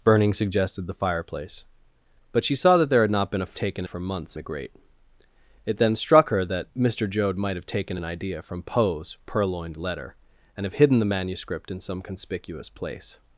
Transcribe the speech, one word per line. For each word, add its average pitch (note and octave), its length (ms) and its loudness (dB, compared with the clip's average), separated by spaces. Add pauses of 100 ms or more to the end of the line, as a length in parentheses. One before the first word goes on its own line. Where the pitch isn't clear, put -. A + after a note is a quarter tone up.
Burning G#2+ 300 6
suggested F#2+ 540 -2
the F#2 80 -8
fireplace; E2 680 -4 (680)
but A#2 120 2
she C#3+ 120 0
saw F#3 220 6
that D#3 120 4
there B2 140 6
had G#2 80 4
not G2+ 180 0
been F#2+ 120 -2
a F2+ 120 -6
taken F#2+ 300 -4
for F2+ 160 -8
months F2+ 380 -6
the D2+ 60 -8
grate. D2 340 -8 (920)
It A2 120 -2
then A2+ 180 4
struck D#3 320 6
her F#2+ 160 0
that F2+ 320 -4
Mister A#2+ 320 2
Joad G2 300 0
might G2 180 -2
have F2 100 -8
taken F#2+ 300 -4
an F2 100 -4
idea E2+ 380 -6
from F2 220 -8
Poe's F#2 540 0 (100)
"Purloined F2 480 -2
Letter," D#2+ 400 -8 (420)
and G2 60 -6
have F#2+ 100 -6
hidden C#3 240 6
the G#2+ 80 4
manuscript F#2 640 -4
in F#2 100 -8
some F#2 220 -6
conspicuous - 680 -8
place. - 500 -10 (180)